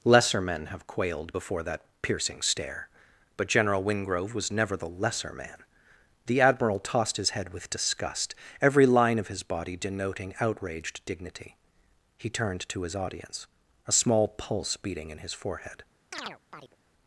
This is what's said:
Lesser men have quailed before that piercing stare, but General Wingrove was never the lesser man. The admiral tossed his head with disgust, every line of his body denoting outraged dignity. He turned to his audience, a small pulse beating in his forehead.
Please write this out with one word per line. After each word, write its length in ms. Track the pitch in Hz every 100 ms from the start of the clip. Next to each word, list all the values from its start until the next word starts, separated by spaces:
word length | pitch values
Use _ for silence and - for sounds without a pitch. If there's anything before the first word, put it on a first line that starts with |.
Lesser 380 | 120 120 - 107
men 260 | 92 80 78
have 200 | - -
quailed 440 | - 90 78 80
before 280 | 92 - 90
that 180 | 82 80 _ _
piercing 380 | - 92 - -
stare, 460 | - - - 76 - _ _ _ _
but 140 | - 98
General 340 | 120 104 98
Wingrove 500 | 98 104 95 90 98
was 180 | 117 -
never 260 | 107 107 95
the 120 | 82
lesser 440 | 87 113 - 73
man. 320 | 67 65 - - _ _ _ _ _ -
The 120 | 127
admiral 400 | 131 123 117 98
tossed 380 | - 123 110 -
his 140 | 95
head 220 | 104 90
with 160 | 90 -
disgust, 640 | - - - 76 - - - - -
every 260 | 139 139 131
line 320 | 123 117 113
of 80 | 98
his 160 | 95
body 320 | - 87 87
denoting 600 | 90 101 98 98 92 92 -
outraged 640 | 117 107 92 80 - -
dignity. 520 | - 85 85 - - _ _ _ _ _ _ _
He 120 | 113
turned 400 | - 110 90 -
to 140 | 98
his 120 | 87
audience, 520 | 95 92 87 - - - _ _ _ -
a 40 |
small 360 | - 123 110 104
pulse 480 | - - 104 80 -
beating 340 | 104 82 78
in 80 | 76
his 140 | 92
forehead. 500 | - 104 80 - - - _ _ 320 233 135 _ 160 135 _ _ _